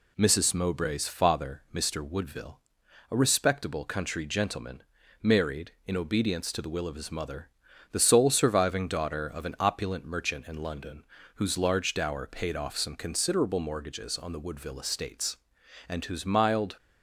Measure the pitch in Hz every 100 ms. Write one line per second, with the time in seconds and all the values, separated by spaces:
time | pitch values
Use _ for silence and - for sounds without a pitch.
0 | _ - 104 101 - 87 90 76 73 73
1 | - - 87 78 67 73 _ 87 - 80
2 | 73 92 82 - - - _ _ _ -
3 | _ 117 135 - 143 139 - 76 73 101
4 | 87 85 73 98 104 - 60 64 _ _
5 | _ _ 107 110 78 71 87 _ - 92
6 | 80 107 113 85 - - 80 85 87 76
7 | 73 80 76 69 - _ _ - - 98
8 | - 120 135 - 131 101 92 95 90 85
9 | 78 76 76 78 82 76 98 - 95 92
10 | 76 87 - 71 67 78 80 73 73 78
11 | _ - - - 101 90 90 92 - -
12 | 78 71 65 - 90 76 71 - - 73
13 | 85 78 - 185 117 92 78 76 73 -
14 | - - 87 80 82 73 78 67 - -
15 | 67 - - - _ _ _ - - 87
16 | - 85 95 104 110 110 98 - _ _